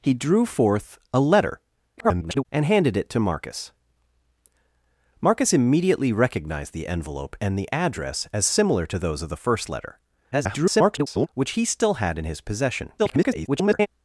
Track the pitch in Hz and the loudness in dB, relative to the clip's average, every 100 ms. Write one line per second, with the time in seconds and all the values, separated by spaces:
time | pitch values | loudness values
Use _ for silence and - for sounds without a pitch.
0 | 143 127 143 208 240 - 110 104 - - | 2 0 2 2 2 2 4 2 -2 -20
1 | _ 127 139 202 - - _ _ _ - | _ 2 4 4 2 -6 _ _ _ -2
2 | 226 90 160 - - 151 147 208 147 95 | 0 0 -2 -4 -2 -2 2 2 2 0
3 | - 226 101 76 - - - _ _ _ | -2 0 0 -2 -6 -12 -14 _ _ _
4 | _ _ _ _ _ _ _ _ _ _ | _ _ _ _ _ _ _ _ _ _
5 | _ _ 180 226 269 156 123 151 185 180 | _ _ 0 2 2 4 4 4 2 2
6 | 131 107 127 - 78 76 71 82 - 87 | 0 2 0 -2 -6 -8 -8 -10 -4 -4
7 | 80 69 69 - 101 98 95 147 180 85 | -4 -8 -10 -6 -2 -2 -4 -2 -2 -4
8 | 67 - - 107 - - 208 110 82 95 | -6 -8 -6 -2 0 2 2 2 -2 -2
9 | 85 76 82 82 - 113 - 65 - - | -4 -4 -8 -6 -2 -2 -4 -8 -10 -20
10 | _ _ _ 139 120 117 156 214 196 - | _ _ _ -4 -2 0 2 4 4 2
11 | 143 - 147 - 135 - 233 - 220 127 | -2 -2 -2 -2 -2 -2 -2 0 0 0
12 | 92 80 80 78 - 104 131 - - - | -2 -2 -6 -8 -8 -4 -2 -4 -10 -2
13 | 208 - - - 156 143 202 208 208 _ | 0 2 0 -2 -4 0 2 2 0 _